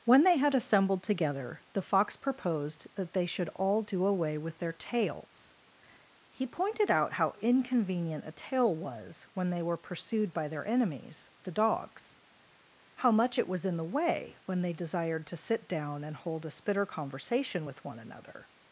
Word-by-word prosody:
When 255 +5 +9
they 360 -1 +7
had 285 0 +4
assembled 195 -6 +3
together 150 - -1
the 195 - 0
Fox 195 +2 +3
proposed 160 - -3
that 185 -4 -5
they 180 -2 +1
should 175 -1 -2
all 195 +5 +1
do 195 -2 0
away 170 -6 +1
with 160 +2 -5
their 165 0 -2
tails. 235 +8 -4 0.8
He 265 - -3
pointed 410 - 0
out - - +4
how - - +1
inconvenient 215 -9 +1
a 155 - -8
tail 245 - +2
was 145 -1 -9
when 180 -1 0
they 175 -1 -1
were 170 0 -1
pursued 210 +2 -2
by 155 -2 -1
their 150 -1 -5
enemies, 210 - -1
the 185 - -6
dogs; 215 +5 0 0.8
how 250 - +4
much 235 +3 +4
it - - +3
was 185 +1 -2
in 180 -3 +1
the 165 - -3
way 295 - -1
when 185 -1 -1
they 175 -1 0
desired 165 -2 -3
to 175 - -6
sit 225 +8 -2
down 145 -4 -3
and 150 0 -7
hold 160 -1 -5
a - - -5
spitter 200 +5 0
conversation 160 - -2
with 140 -3 -11
one - - -9
another. - - -15
180 Hz, 175 wpm, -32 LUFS, 160-225 Hz, 0.8 s, When